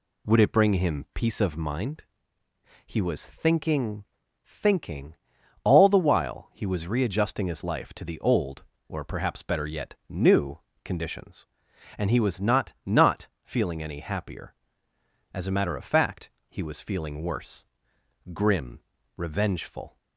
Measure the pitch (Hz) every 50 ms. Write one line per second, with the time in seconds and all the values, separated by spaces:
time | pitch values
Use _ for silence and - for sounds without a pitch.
0 | _ _ _ _ _ 110 113 113 107 - - 110 107 107 101 87 90 87 78 71
1 | 71 _ _ - 123 117 - - 107 90 76 82 80 76 73 76 98 135 156 -
2 | _ _ _ _ _ _ _ _ _ _ _ _ _ _ - _ _ _ - 110
3 | 92 87 78 - - - - - - 165 165 160 - 160 156 139 123 110 104 104
4 | 101 _ _ _ _ _ _ _ _ _ - - - 208 202 175 - - 78 71
5 | 69 73 - _ _ _ _ _ _ _ _ _ _ 107 127 156 190 196 196 190
6 | 170 151 120 87 71 62 55 55 - _ _ - 104 95 92 85 82 87 107 127
7 | 131 110 90 107 104 - - - 98 90 82 - - 85 82 65 - - - -
8 | 82 76 82 - - 123 127 95 73 67 67 - - _ _ _ _ _ - 78
9 | 71 - - 82 92 90 - - - - 90 78 76 78 78 76 67 _ - _
10 | _ _ 76 87 110 160 104 101 71 69 71 - _ _ _ _ _ - 92 82
11 | 82 78 - - - - - - - _ _ _ _ _ _ _ - - - -
12 | 101 95 117 120 110 101 87 - 98 110 120 135 - - _ _ _ 95 104 139
13 | 160 117 - - - _ _ _ _ - - 127 107 87 82 80 78 78 73 73
14 | - - 104 92 - - 67 50 - - _ _ _ _ _ _ _ _ _ _
15 | _ _ _ _ _ _ - 90 87 95 95 98 101 87 76 64 - - - 156
16 | 135 - - - - - _ _ _ _ _ - 85 76 73 - - - 101 90
17 | 78 76 73 73 80 87 76 - - - - - _ _ _ _ _ _ _ _
18 | _ _ _ _ _ 92 85 80 104 107 101 82 69 60 57 62 _ _ _ _
19 | _ _ _ - 87 80 76 101 107 104 95 87 - - - - 50 - _ _
20 | _ _ _